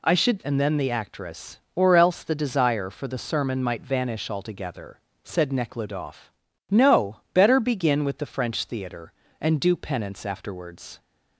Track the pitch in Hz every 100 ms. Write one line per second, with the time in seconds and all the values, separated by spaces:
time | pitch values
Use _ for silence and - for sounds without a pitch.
0 | - 180 - 208 - 139 143 151 135 120
1 | 104 - 87 80 - - _ - 185 175
2 | 175 170 - 147 143 139 123 113 95 -
3 | 131 127 - 151 135 131 127 120 123 131
4 | 127 110 - 101 98 98 92 90 67 -
5 | _ _ - - 143 131 117 117 107 95
6 | 78 - - _ _ _ _ 208 269 185
7 | 101 - _ 180 208 262 226 214 165 143
8 | 143 - 135 - 120 - - 113 92 85
9 | 82 _ _ _ 156 156 180 175 - 131
10 | 101 98 104 98 - 90 87 85 - -
11 | _ _ _